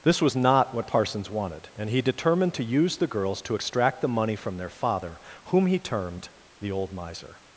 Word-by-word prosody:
This 165 +4 +5
was 145 -5 +4
not 130 0 +5
what 115 -1 -4
Parsons 105 -2 0
wanted, 95 -7 -6
and 105 +1 -6
he 130 +3 +2
determined 165 +7 +2
to 130 - -3
use 145 +10 +2
the 175 - +1
girls 95 -4 -3
to 100 +3 -3
extract 120 +3 +1
the - - +2
money 110 -2 0
from 95 -2 -7
their 90 -1 -8
father, - - -3 0.3
whom 185 +1 +4
he 185 0 +2
termed 90 - -6 0.3
"the 100 0 -5
old 95 0 -4
miser." 85 -3 -11
110 Hz, 205 wpm, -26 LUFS, 95-135 Hz, 0.3 s, This